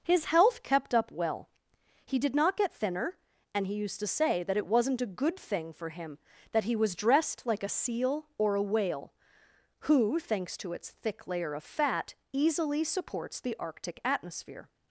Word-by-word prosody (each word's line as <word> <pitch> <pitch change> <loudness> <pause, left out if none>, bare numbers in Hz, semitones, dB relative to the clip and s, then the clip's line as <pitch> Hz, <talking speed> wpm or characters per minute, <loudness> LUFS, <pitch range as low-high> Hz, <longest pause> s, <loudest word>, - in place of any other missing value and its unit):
His 345 -2 +3
health 385 +9 +6
kept 275 -2 +2
up 230 -1 +3
well; - - -3 0.6
he 265 - 0
did 285 +2 0
not 325 +6 +4
get 405 -4 +2
thinner, 210 - -2 0.4
and 200 -1 0
he 200 - -3
used 210 -2 -4
to 210 - -3
say 200 - +2
that 195 +3 -1
it 210 - 0
wasn't 240 +3 +3
a - - +1
good 280 - -1
thing 170 - -4
for 165 +1 -7
him 160 -3 -10 0.3
that 220 -1 +3
he 235 +3 0
was 215 -4 +1
dressed 255 - +3
like 220 -4 0
a 200 - -2
seal 255 +8 0
or 210 -1 +2
a 200 - +2
whale, 200 -2 -1 0.7
who, 285 0 +4
thanks 200 - -3
to 175 -3 -6
its - - -8
thick 220 -3 -6
layer 175 -4 -3
of 150 +1 -6
fat, 295 - -1 0.2
easily 305 +1 +2
supports 360 +4 -3
the - - -4
Arctic - - -7
atmosphere. - - -3
225 Hz, 185 wpm, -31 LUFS, 200-295 Hz, 0.7 s, health